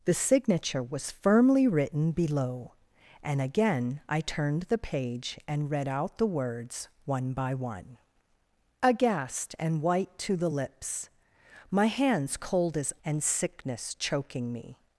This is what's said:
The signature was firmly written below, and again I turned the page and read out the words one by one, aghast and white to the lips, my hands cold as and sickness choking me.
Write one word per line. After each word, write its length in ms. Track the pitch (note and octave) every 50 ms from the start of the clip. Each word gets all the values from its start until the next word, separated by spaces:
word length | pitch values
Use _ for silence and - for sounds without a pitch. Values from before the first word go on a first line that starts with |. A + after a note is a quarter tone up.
| _
The 80 | - E3+
signature 680 | - - - C4 C#4 - - F#3 E3 - - - C3+
was 300 | B2 B2 D3 F3 - -
firmly 560 | - - - G3 G#3 A3+ B3 C4 C4+ C4+ C4
written 440 | B3+ F3+ D3+ C#3+ - - D3 D#3 E3
below, 640 | D#3 - E3+ D3 D3 C#3+ C3 B2+ B2 B2 A#2+ - _ _ _ _ _ _ _ - - -
and 200 | - - C#3+ C#3
again 600 | C3+ C3 - G#3+ A3 A3 E3+ B2 A#2+ B2 C#3 D3 _ -
I 120 | D3+ D#3+
turned 420 | D#3+ - - - D3 D3 D3 D#3+ F3+
the 160 | - A#3 A3+
page 600 | - - - C#3+ B2+ A#2+ A#2+ A#2+ - - - - -
and 220 | - D3 D3 D3+ C#3
read 180 | D3 C#3+ C3+
out 300 | C#3 C3+ C#3 D#3 G3+ _
the 80 | - A3+
words 640 | G#3+ F3 C#3+ B2+ B2 A#2 A#2+ A#2 A#2+ - - - - _ _ _
one 280 | C#3 C3+ C3 B2+ B2+ C3
by 200 | C3+ C3 B2+ C3+
one, 440 | C3 B2+ B2 G#2+ F2+ - B2 B2 _ _ _ _ _ _ _ _ _ _ _ _ _ _ _ _ _
aghast 760 | - B3+ B3 G#3+ B3+ A#3 G3+ D#3 C3 B2+ - - - - - -
and 220 | D#3 D#3+ D#3+ D#3
white 360 | C#3+ F3 F3 F#3 F#3+ - _ -
to 160 | - - G3
the 140 | E3 F3
lips, 600 | E3+ D3 C#3+ C3 - _ _ - - - - - - _ _ _ _ _ _ _ - - - - -
my 180 | F#3 G3 G#3
hands 500 | A3+ G#3+ A#3+ C#4 C4+ A#3 D#3 C#3 - -
cold 400 | - - - - F3+ F3 E3+ -
as 160 | D#3 C#3 - - _ _
and 180 | D#3+ D3 D3+
sickness 720 | - - - - - - _ - - C3+ A#2+ G#2+ - - -
choking 580 | _ - - D#3+ C#3+ C#3 _ - C3+ A#2+ A#2+
me. 260 | A#2+ A#2 - - B2+ _ _ _ _